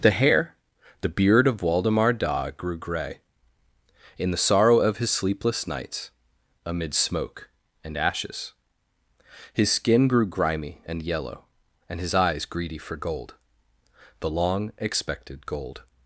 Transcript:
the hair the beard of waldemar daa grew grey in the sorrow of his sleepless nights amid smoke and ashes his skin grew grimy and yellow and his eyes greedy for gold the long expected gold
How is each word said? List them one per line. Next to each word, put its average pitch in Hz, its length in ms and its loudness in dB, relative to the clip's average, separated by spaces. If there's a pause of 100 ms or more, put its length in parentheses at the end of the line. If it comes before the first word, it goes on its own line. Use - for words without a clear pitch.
the 107 100 8
hair 120 440 2 (460)
the 92 80 -2
beard 101 360 4
of 113 160 0
waldemar 107 520 2
daa 71 380 -2
grew 87 260 -6
grey 80 420 -8 (960)
in 92 140 0
the 85 60 -2
sorrow 110 420 6
of 104 160 2
his 117 140 -4
sleepless 101 580 -2
nights - 420 -8 (560)
amid 85 280 -4
smoke - 560 -4 (340)
and 76 140 -8
ashes - 560 -4 (1000)
his 107 180 2
skin 120 380 4
grew 120 180 4
grimy 80 600 -4
and 82 160 -6
yellow 78 440 -6 (440)
and 90 100 -6
his 87 140 -4
eyes 87 320 2
greedy 82 320 -6
for - 180 -10
gold 76 400 -6 (840)
the 82 100 -4
long 92 480 0
expected - 680 -6
gold 67 340 -8 (240)